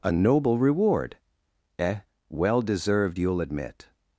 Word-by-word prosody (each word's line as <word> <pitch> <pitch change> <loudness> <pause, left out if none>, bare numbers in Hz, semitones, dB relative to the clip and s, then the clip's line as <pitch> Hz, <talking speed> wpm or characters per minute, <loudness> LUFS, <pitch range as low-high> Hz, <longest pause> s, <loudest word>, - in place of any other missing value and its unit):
A - - 0
noble 120 - +3
reward, 145 - +1 0.6
eh? 90 +4 -2 0.3
well 120 +4 0
deserved 100 -2 -1
you'll 90 -1 -1
admit... 75 -2 -8
100 Hz, 115 wpm, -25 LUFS, 90-125 Hz, 0.6 s, noble